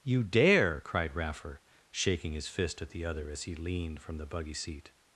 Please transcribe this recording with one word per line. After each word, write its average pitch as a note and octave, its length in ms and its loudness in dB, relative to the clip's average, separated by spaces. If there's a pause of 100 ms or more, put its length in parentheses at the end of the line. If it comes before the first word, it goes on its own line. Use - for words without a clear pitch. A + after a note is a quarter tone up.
"You B2+ 200 2
dare!" A2 580 6
cried E2 340 -2
Raffer, D#2 460 -6 (300)
shaking F2 420 0
his D2+ 140 -6
fist - 340 -4
at F2+ 80 -10
the E2+ 160 -8
other D#2 240 -6
as D2 140 -8
he F2+ 120 -8
leaned E2 440 -6
from D#2+ 180 -10
the D2+ 80 -8
buggy D#2+ 280 -8
seat. D#2 380 -10 (240)